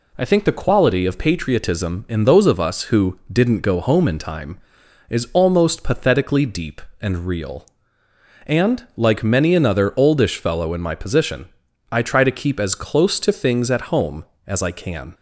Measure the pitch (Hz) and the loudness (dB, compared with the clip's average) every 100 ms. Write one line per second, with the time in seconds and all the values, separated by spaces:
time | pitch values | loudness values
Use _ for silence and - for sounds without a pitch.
0 | _ - 131 202 190 - - 202 147 92 | _ -10 0 2 2 0 2 4 4 2
1 | 92 92 156 170 - 117 - 82 85 90 | -2 0 -2 -2 -2 -2 -2 -4 -4 -6
2 | - 113 107 180 190 95 82 - - 113 | -4 0 4 6 4 2 -2 -4 0 2
3 | 95 - - 107 123 107 104 90 120 165 | 2 -4 -4 0 2 2 0 -2 2 2
4 | 147 78 - 78 76 - _ _ _ _ | 2 -2 -8 -10 -12 -16 _ _ _ _
5 | _ 117 120 180 185 180 170 - - 151 | _ -6 -2 2 2 4 2 0 -2 0
6 | 131 127 139 143 139 92 80 - - - | 2 0 0 -2 -2 -6 -10 -12 -20 -8
7 | 104 87 90 85 71 65 _ _ _ _ | -4 -4 -4 -6 -6 -12 _ _ _ _
8 | _ _ _ - - 156 202 247 - - | _ _ _ -20 -2 0 2 0 -6 0
9 | 113 107 110 123 160 180 127 98 98 - | 0 2 2 2 4 4 2 2 0 4
10 | 143 151 104 - - 82 80 85 85 80 | 2 4 2 0 -4 -4 -4 -4 -6 -8
11 | 92 139 151 65 - _ _ _ _ 117 | 0 0 0 -10 -14 _ _ _ _ -4
12 | 117 131 131 - 143 135 101 - - 143 | 0 2 2 0 -4 -2 -4 -4 -2 0
13 | 190 - - 196 135 123 120 123 - 160 | 0 0 -2 0 -2 0 -2 -4 -2 -2
14 | 80 76 - _ - 98 90 - 98 82 | -2 -8 -16 _ -8 -6 -4 -6 -10 -10
15 | 65 - | -12 -18